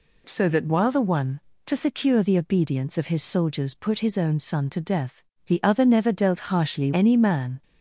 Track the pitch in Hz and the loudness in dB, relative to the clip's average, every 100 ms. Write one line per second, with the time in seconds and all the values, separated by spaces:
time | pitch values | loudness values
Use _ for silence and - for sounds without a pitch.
0 | _ _ - - 185 156 156 160 226 269 | _ _ -10 -2 0 0 0 0 0 0
1 | 202 160 131 139 _ _ - 269 302 - | 0 -2 -2 -6 _ _ -6 -2 -2 -2
2 | 277 240 196 185 165 190 156 131 135 - | 0 2 2 0 2 0 0 -2 -2 -6
3 | 151 165 - 185 165 147 139 - 208 214 | -4 -2 0 0 -2 -2 -6 -6 -6 -2
4 | 226 202 160 151 - 156 139 180 160 185 | -2 -2 -2 -2 -2 -4 -4 -6 -4 -4
5 | 131 _ _ _ - 175 196 208 254 226 | -4 _ _ _ -2 0 2 4 4 4
6 | 220 196 196 175 - 180 156 - 139 165 | 2 0 0 0 -2 0 0 0 0 2
7 | 214 240 214 156 127 131 _ _ | 4 4 4 2 -2 -8 _ _